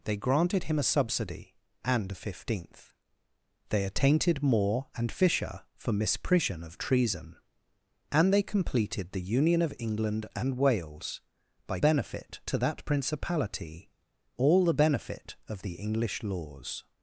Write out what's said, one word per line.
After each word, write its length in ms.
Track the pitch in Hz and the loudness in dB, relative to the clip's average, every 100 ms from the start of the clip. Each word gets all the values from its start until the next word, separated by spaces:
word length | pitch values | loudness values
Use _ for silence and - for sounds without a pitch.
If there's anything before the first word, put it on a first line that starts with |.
They 140 | - 104 | -2 -2
granted 460 | 127 143 175 190 | 2 2 2 0
him 160 | - 151 | 0 0
a 40 | |
subsidy 720 | 131 156 120 - 104 82 - _ _ _ | 2 0 0 -2 -4 -8 -12 _ _ _
and 280 | 123 123 95 | -2 0 -2
a 40 | |
fifteenth. 800 | 92 107 - - 104 85 - - _ _ _ _ _ _ _ _ | -6 -8 -8 -4 -4 -4 -20 -20 _ _ _ _ _ _ _ _
They 160 | 104 | 0
attainted 580 | 98 - 139 151 - 143 | 0 2 4 4 2 2
More 440 | 139 113 101 117 - | 2 4 2 0 -4
and 160 | - 117 | -4 -4
Fisher 540 | - 180 - - - _ | 2 2 2 -6 -8 _
for 180 | _ - | _ -2
misprision 720 | 104 110 - - 180 - 82 | 0 0 -2 2 2 2 -6
of 140 | 82 - | -10 -10
treason. 580 | - 131 120 92 78 - _ _ _ _ _ _ _ | 0 2 2 -2 -10 -18 _ _ _ _ _ _ _
And 220 | 147 185 | 2 4
they 100 | 202 | 4
completed 720 | - 208 175 127 107 - 90 | 2 0 2 2 0 -4 -4
the 80 | 95 | -6
union 400 | 90 120 160 170 | -2 2 4 2
of 140 | 165 - | 0 -2
England 480 | 113 107 110 110 110 | -4 0 0 -2 -4
and 220 | - 127 127 | -4 -4 2
Wales, 640 | 139 110 78 78 - - _ _ _ _ - | 2 2 -2 -10 -10 -12 _ _ _ _ -6
by 120 | 92 | 2
benefit 640 | 147 156 - - - - - | 4 2 0 -8 -10 -14 -4
to 120 | 117 | 0
that 260 | 127 143 - | 0 -2 -2
principality 1040 | 143 - 147 - 175 110 - 80 80 - _ _ _ _ - | -2 0 -4 -2 -2 -2 -6 -10 -12 -18 _ _ _ _ 2
all 280 | 135 185 | 4 6
the 100 | 175 | 4
benefit 600 | 139 156 131 - - - - - | 4 4 2 -2 -10 -10 -18 -10
of 140 | 101 | -6
the 120 | 101 | -6
English 500 | 85 104 110 113 - | -4 -2 0 -2 -2
laws. 600 | 107 92 76 69 64 - _ _ | -4 -4 -6 -10 -10 -12 _ _